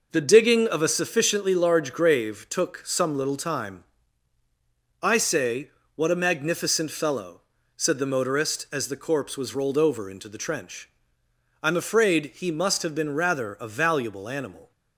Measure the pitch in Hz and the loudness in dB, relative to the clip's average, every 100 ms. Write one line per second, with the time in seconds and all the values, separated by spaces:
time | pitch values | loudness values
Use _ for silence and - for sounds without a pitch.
0 | _ 165 139 214 226 233 226 165 156 - | _ -2 8 8 8 2 2 0 0 0
1 | 160 226 220 208 190 180 170 170 139 - | 0 0 2 0 0 2 4 2 2 2
2 | 165 139 110 101 - - 175 - - - | 4 4 0 -8 -8 -4 -4 -6 -6 0
3 | 170 143 135 139 170 147 104 92 _ _ | 0 0 -2 -4 -4 -4 -6 -12 _ _
4 | _ _ _ _ _ _ _ _ _ _ | _ _ _ _ _ _ _ _ _ _
5 | 180 226 - 160 123 120 147 _ _ - | 0 2 2 2 0 -2 -8 _ _ -2
6 | 160 180 180 156 147 165 170 - 156 - | 0 2 2 0 -2 -2 -2 -2 -4 -2
7 | 156 131 90 87 _ _ _ - - 139 | -2 -2 -6 -18 _ _ _ -4 -2 0
8 | 135 131 127 139 151 - - 143 120 139 | 0 0 0 0 -2 -6 -8 -8 -6 -8
9 | - 151 131 - 120 123 139 139 156 127 | -2 -2 -2 -8 -6 -4 -2 2 2 0
10 | 95 95 107 107 - 143 90 - - _ | -10 -12 -14 -10 -6 -6 -8 -18 -20 _
11 | _ _ _ _ _ _ 156 170 - 214 | _ _ _ _ _ _ 0 0 2 2
12 | 214 165 135 - 180 156 190 - 170 147 | 4 2 -2 -6 -4 0 0 0 -2 -4
13 | 151 143 175 156 107 101 117 110 165 156 | -2 0 0 0 -4 -8 -10 0 2 2
14 | 113 98 101 139 117 87 87 _ _ | -2 -8 -8 -8 -8 -14 -20 _ _